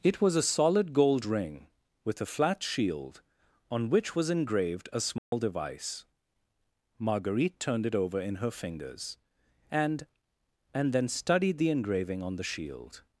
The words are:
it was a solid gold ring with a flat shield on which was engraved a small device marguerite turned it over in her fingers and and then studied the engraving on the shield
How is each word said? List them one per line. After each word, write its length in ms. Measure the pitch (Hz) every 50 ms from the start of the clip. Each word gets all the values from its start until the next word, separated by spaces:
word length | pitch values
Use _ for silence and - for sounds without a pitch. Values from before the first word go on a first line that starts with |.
| -
it 160 | 180 196 -
was 160 | 208 190 165
a 60 | 165
solid 520 | - - - - 151 165 185 208 208 165 135
gold 340 | 139 143 139 139 131 110
ring 400 | 104 107 107 92 78 76 67 - _ _ _ _ _ _ _ _
with 180 | 113 104 -
a 40 | 107
flat 380 | - - - 147 170 190 - -
shield 580 | - - - 113 92 80 73 67 65 - - _ _ _ _ _ _ _ _ _ _
on 220 | 120 117 117 113
which 240 | 147 214 220 - -
was 160 | 170 160 156
engraved 580 | 175 170 151 123 107 101 92 85 85 92 - -
a 80 | - 117
small 380 | - - - 120 _ _ 120
device 680 | 120 117 107 87 87 76 71 65 73 - - - - - _ _ _ _ _ _ _ _ _ _ _ _ _ _ _ _ _ _
marguerite 640 | _ 110 113 107 104 92 98 98 117 156 180 _ _
turned 260 | - 147 123 113 107
it 80 | 117 110
over 260 | 101 92 90 92 98
in 160 | 92 101 101
her 160 | 98 117 117
fingers 680 | - - - 87 82 78 71 65 62 - - - - _ _ _ _ _ _ _ _ _ _ _
and 380 | - 156 151 151 156 147 - _ _ _ _ _ _ _ _ _ _ _ _ _ _
and 180 | 135 143 139
then 160 | 123 127 127
studied 520 | 120 - - - - 175 185 190 190 180 147
the 100 | 165 160
engraving 540 | 156 139 107 104 98 92 92 90 95 92 92
on 140 | 92 92
the 120 | 90 90 -
shield 540 | - - 80 71 67 62 60 58 - - _ _ _ _